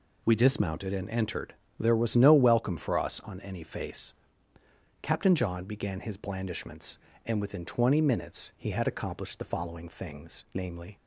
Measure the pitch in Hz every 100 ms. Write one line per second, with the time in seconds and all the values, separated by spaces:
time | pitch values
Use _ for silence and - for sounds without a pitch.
0 | _ _ - 107 127 - 87 78 95 98
1 | 95 117 110 - 69 - _ _ 113 113
2 | 117 120 131 151 123 117 - 85 - 85
3 | 76 - - 90 101 95 78 - 76 -
4 | - _ _ _ _ _ _ _ _ _
5 | - 165 190 175 101 90 92 107 101 95
6 | 117 95 - 95 92 87 - 78 - -
7 | _ - - 107 101 92 85 - 120 147
8 | 156 107 82 - - _ 107 95 120 -
9 | 101 87 98 - - 87 85 85 82 -
10 | 90 71 78 - - 95 92 85 87 101